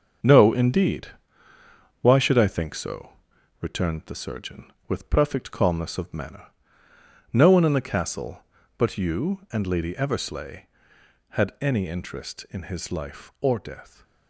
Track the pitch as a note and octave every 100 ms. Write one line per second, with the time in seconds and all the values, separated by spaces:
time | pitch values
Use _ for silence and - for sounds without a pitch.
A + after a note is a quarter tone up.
0 | _ _ A#2+ C#3 G#2+ A#2+ B2 C#3 F3 D2+
1 | - - _ _ _ - - - _ _
2 | A#2+ C3 - B2 G#2 - D#2+ - - G1+
3 | - _ _ _ _ _ E2 - F2 D#2+
4 | - D#2+ - B1+ - - - _ _ F2+
5 | - - D3 C3+ - - F#2+ E2+ D#2+ -
6 | F2 D#2 C2+ G2+ - _ _ _ _ _
7 | _ _ _ A2+ D#3+ F#3 D#3+ C#3+ - F#2
8 | E2 - A#1+ - _ _ _ _ A#2 -
9 | F2 D#2+ D#3 G3 - A2 F#2 F2+ E2 F2
10 | C#3 A2+ - C#2+ C#2+ D#2 _ _ _ _
11 | _ _ _ - G2+ _ C#3+ A#2+ F2 F2
12 | - C2+ - - - G2 - F2 - F2
13 | D2 - - _ C3+ A#2 - C2+ - _
14 | _ _